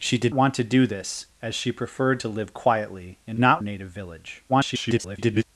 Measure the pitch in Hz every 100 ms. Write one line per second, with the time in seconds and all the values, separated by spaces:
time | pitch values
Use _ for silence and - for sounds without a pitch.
0 | - 120 120 131 135 131 113 127 123 101
1 | - - - _ 113 - 123 117 120 -
2 | 131 127 113 107 104 - 123 110 104 95
3 | 90 92 - 113 127 123 104 98 95 92
4 | 92 82 - - _ 131 - 123 - 113
5 | - 101 120 107 -